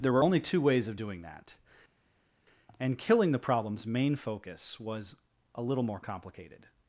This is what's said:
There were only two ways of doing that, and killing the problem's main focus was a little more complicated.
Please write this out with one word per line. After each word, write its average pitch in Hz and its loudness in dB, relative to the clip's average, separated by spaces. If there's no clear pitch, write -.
There 131 2
were 131 6
only 170 6
two 180 0
ways 127 4
of 104 -8
doing 101 -8
that, 78 -16
and 131 0
killing 214 4
the 123 2
problem's 107 0
main 127 0
focus 98 -8
was 110 -10
a - -8
little 127 0
more 104 -2
complicated. 92 -12